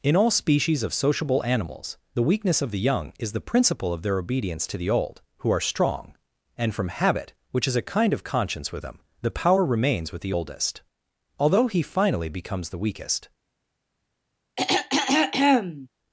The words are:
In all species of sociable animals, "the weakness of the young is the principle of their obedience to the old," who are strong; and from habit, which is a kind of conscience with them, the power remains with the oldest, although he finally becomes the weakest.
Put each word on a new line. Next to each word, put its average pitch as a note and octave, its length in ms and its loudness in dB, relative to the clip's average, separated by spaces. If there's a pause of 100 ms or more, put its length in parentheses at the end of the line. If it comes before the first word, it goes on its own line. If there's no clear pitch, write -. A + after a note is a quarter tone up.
In D3+ 120 4
all G#3+ 160 4
species D3 500 2
of G2 140 -2
sociable C#3 500 0
animals, - 540 -4 (140)
"the A#2+ 80 2
weakness F3+ 400 2
of C3 80 -2
the G2+ 80 -2
young G2+ 400 0
is G#2 140 -6
the G#2+ 80 -2
principle A2+ 520 0
of E2 120 -4
their G2 160 0
obedience F#2 480 -2
to G2 100 -8
the F2 100 0
old," G#2+ 340 0 (160)
who A#2 120 0
are F2+ 100 2
strong; - 560 -2 (400)
and A#2 160 0
from G2+ 140 -2
habit, G2+ 460 -2 (180)
which A#2+ 160 -2
is B2+ 80 -2
a B2 80 0
kind G#3 320 0
of G#2 80 -4
conscience G2 480 -2
with D#2 120 -8
them, B1+ 180 -12 (220)
the A2+ 100 0
power F#3 320 4
remains A#2 480 0
with F2 100 -8
the F#2+ 100 -2
oldest, E2 520 -4 (580)
although F#3 280 4
he F3+ 140 2
finally C#3 460 0
becomes F2+ 480 -6
the - 20 -8
weakest. - 520 -4 (2750)